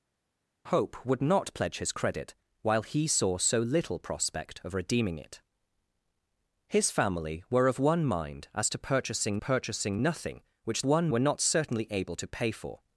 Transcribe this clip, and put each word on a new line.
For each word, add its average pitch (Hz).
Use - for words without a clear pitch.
Hope 143
would 127
not 175
pledge 90
his -
credit -
while 107
he 151
saw 92
so -
little 117
prospect -
of 90
redeeming 95
it. -
His -
family 85
were 127
of 127
one 156
mind 76
as 107
to -
purchasing 113
purchasing 110
nothing 143
which 110
one 151
were 117
not 139
certainly 131
able 92
to 98
pay 117
for. 71